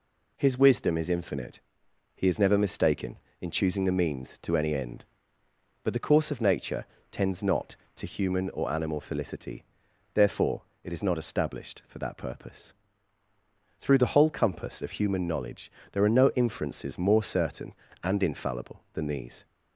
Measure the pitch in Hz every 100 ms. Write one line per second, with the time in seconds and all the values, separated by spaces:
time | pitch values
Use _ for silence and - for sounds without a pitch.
0 | _ _ _ _ 139 127 135 123 92 82
1 | 82 87 85 69 58 - _ _ _ _
2 | _ _ 95 87 98 101 104 - 82 73
3 | 62 58 _ _ 87 - 95 98 95 92
4 | 85 67 65 - - 82 78 71 62 57
5 | - _ _ _ _ _ _ _ - 110
6 | - 151 151 127 110 78 - 58 - _
7 | _ - 98 90 98 76 - - _ -
8 | 95 - 95 92 95 - 64 78 78 78
9 | - 73 69 73 - 57 _ _ _ _
10 | _ - 104 - 78 58 _ _ - 85
11 | 101 80 - - 78 60 - - _ -
12 | 64 - 65 - - - - _ _ _
13 | _ _ _ _ _ _ _ _ - 135
14 | 120 143 156 - 104 - - - 71 -
15 | 104 95 85 78 60 55 - - - 98
16 | 104 117 135 - 120 - 76 - - 67
17 | 92 110 107 90 80 - 55 - _ -
18 | 90 101 90 - - 62 - - _ -
19 | 76 71 58 - - _ _